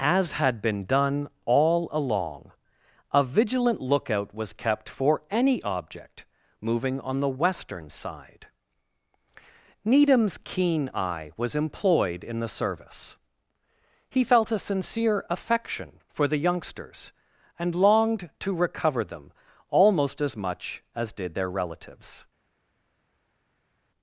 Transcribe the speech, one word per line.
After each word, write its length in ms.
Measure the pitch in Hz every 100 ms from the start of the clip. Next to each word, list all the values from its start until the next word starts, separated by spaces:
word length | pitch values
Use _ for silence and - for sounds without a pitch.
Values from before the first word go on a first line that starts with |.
As 280 | 135 185 180
had 320 | - 143 117
been 220 | 113 101
done 440 | 95 135 139 143 143 _
all 420 | - 131 160 170 175
along, 600 | 156 139 104 82 71 - _ _ _ _ _ _
a 100 | 143
vigilant 560 | 131 147 220 254 240 -
lookout 540 | 127 143 - 104 101
was 180 | 107 107
kept 380 | - 113 107 -
for 320 | - 135 156 _
any 320 | 214 262 254
object 640 | 104 92 80 85 - - - _ _ _
moving 400 | 113 117 131 135
on 180 | 131 135
the 100 | 139
western 580 | 131 175 180 - 90 76
side. 600 | - 92 78 67 - - _ _ _ _ _ _ _ _ - - - _ _
Needham's 540 | 220 277 285 254 214 -
keen 500 | - - 180 160 139
eye 340 | 107 92 82 76 -
was 180 | 120
employed 680 | 147 151 - 196 156 95 87
in 160 | 90 113
the 80 | 113
service; 680 | - 107 87 - - - - _ _ _ _ _ _ _ _ _
he 140 | 254
felt 280 | 247 240 220
a 60 | 214
sincere 680 | - 190 180 226 226 208 -
affection 720 | - - 226 - - 78 - _
for 200 | - 143
the 100 | 147
youngsters, 720 | 170 175 - - 71 - - _ _ _ _ -
and 160 | 175
longed 560 | 170 196 220 226 220 170 _
to 160 | 196
recover 500 | 175 170 - 160 131
them 260 | 92 82 71 _ _ _ _
almost 500 | 147 208 180 143 -
as 160 | 147
much 460 | 113 95 90 - - _
as 180 | 120 117
did 220 | - 90
their 180 | 82 92
relatives. 720 | 95 90 82 - 65 - - - _ _ _ _ _ _ _ _ _ _ _ _ _ _ _ _ _